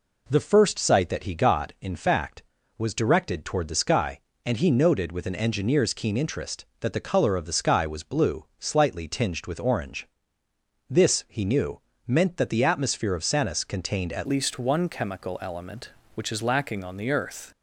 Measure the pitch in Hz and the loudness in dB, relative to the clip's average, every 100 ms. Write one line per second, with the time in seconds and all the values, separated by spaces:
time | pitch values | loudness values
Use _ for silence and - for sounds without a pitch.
0 | _ _ _ 147 - 208 208 - - 107 | _ _ _ 0 6 6 6 2 4 4
1 | 90 87 98 82 123 78 73 - 95 87 | 4 -4 -4 2 2 2 -2 -8 -8 -2
2 | 185 131 69 - _ _ _ - 113 - | 0 0 -2 -12 _ _ _ -6 -4 0
3 | 113 175 - 82 - 95 80 80 - 151 | 4 4 2 -6 -4 -4 -2 -4 2 2
4 | 73 69 _ _ 123 113 175 123 165 117 | 2 -8 _ _ -6 0 2 4 4 2
5 | 85 87 92 92 113 101 98 147 110 - | 0 -4 -6 -2 -2 0 2 2 2 0
6 | 113 104 156 - 67 - - _ 117 110 | -2 0 -2 -4 -8 -10 -14 _ -4 -4
7 | - 196 127 92 82 82 - 117 80 78 | 0 2 2 0 -2 -2 2 2 0 -6
8 | - 143 123 73 - _ - 151 147 87 | -6 0 0 0 -12 _ -2 2 2 0
9 | 80 - 110 82 - 82 123 107 69 - | -8 -2 -2 -2 -6 -4 0 0 -2 -10
10 | - _ _ _ _ _ _ _ _ 131 | -14 _ _ _ _ _ _ _ _ 4
11 | 185 - - - 98 135 80 - _ _ | 4 2 -4 -4 0 2 0 -6 _ _
12 | - 135 185 - 131 113 139 175 135 - | 0 2 2 0 0 2 2 2 -2 -2
13 | 107 87 - 147 110 76 - 95 - 98 | -2 -2 0 0 0 -4 -4 -6 -2 -2
14 | 87 - 104 139 135 - 123 156 175 - | -2 -4 -2 -2 -2 -4 0 0 -2 -4
15 | 104 95 92 90 95 87 90 113 - - | -6 -6 -8 -6 -8 -8 -10 -14 -16 -20
16 | _ - 110 107 113 135 139 104 90 95 | _ -8 -6 -2 0 0 -2 -6 -6 -6
17 | 113 143 92 - - _ | -2 -2 -2 -12 -18 _